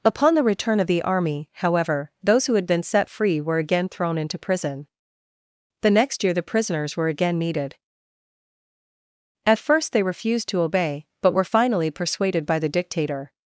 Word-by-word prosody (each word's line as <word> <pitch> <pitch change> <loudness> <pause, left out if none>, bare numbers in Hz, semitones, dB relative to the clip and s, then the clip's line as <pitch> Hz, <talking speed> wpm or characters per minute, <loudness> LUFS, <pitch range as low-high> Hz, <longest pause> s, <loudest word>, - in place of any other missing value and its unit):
Upon 280 +8 +4
the 305 -2 +4
return 220 -1 +1
of 190 - +1
the 175 -2 +1
army, 160 -5 -1
however, 165 -4 -1
those 230 +7 +4
who 245 - +1
had 200 -4 +2
been 175 -1 +1
set 205 +2 +1
free 195 -10 0
were 160 +1 -1
again 175 +3 0
thrown 170 -2 -3
into 155 +3 -4
prison. 150 -7 -4 0.9
The 215 - +5
next 220 +3 +3
year 185 - +3
the 175 0 -1
prisoners 170 -7 -2
were 165 -1 0
again 170 +2 0
needed. 160 -4 -3 1.7
At 220 +1 +5
first 310 +6 +2
they 220 -4 +3
refused 220 +4 -2
to 185 -4 0
obey, 160 -3 -1
but 185 -2 +4
were 190 +1 +2
finally 215 -5 +2
persuaded 175 0 -2
by 160 - +2
the 155 -1 -2
Dictator. 150 -5 -3
175 Hz, 175 wpm, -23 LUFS, 160-210 Hz, 1.7 s, The